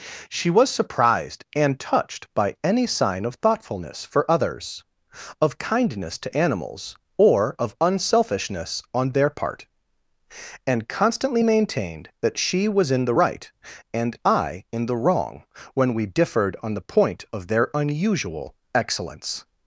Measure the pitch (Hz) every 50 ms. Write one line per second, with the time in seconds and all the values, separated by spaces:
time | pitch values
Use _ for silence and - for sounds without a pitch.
0 | - - - - - _ - - - 175 170 214 269 269 - - - - - -
1 | 120 120 113 90 76 69 - _ - _ - 147 151 139 135 135 - - - -
2 | - - - - - _ _ 110 104 98 - _ - 165 214 254 254 220 - -
3 | 127 101 92 95 101 120 131 _ - 220 226 214 - - 110 95 85 67 - -
4 | - - - 147 - - 165 151 120 87 67 60 - - - - _ _ _ _
5 | _ _ - - - - - _ 151 156 - _ - - 220 247 254 190 113 98
6 | 87 82 - - - - - 143 170 165 117 90 69 50 - - - - - _
7 | _ _ _ - 202 208 127 98 104 127 - - 120 113 - _ 160 180 190 185
8 | - - - 233 220 - 101 98 - - 101 85 82 - - - - _ - 123
9 | 131 131 127 139 139 147 - - - 64 - - - _ _ _ _ _ _ _
10 | _ _ _ _ _ _ - - - - - - _ 135 127 117 110 - - -
11 | 196 226 226 - - 269 247 233 233 226 220 220 220 - - 127 98 85 82 78
12 | 90 - _ _ - 113 - - - - - 180 202 214 202 196 185 131 131 127
13 | 127 120 117 156 175 120 - - - - _ _ _ - - - - _ - 117
14 | 117 120 113 - _ 190 220 156 90 71 76 92 - _ - 117 117 113 123 117
15 | 117 170 185 123 71 53 57 71 _ _ _ - - - _ 131 131 127 113 113
16 | 107 101 - - 170 - - 117 101 95 90 - - 110 107 98 - - - 214
17 | 196 113 90 - - _ - 104 90 87 107 113 123 - - 147 147 147 147 151
18 | 185 220 202 135 - 92 80 76 67 - _ _ _ _ - 120 110 - - -
19 | 92 76 73 - - - - - - _ _ _ _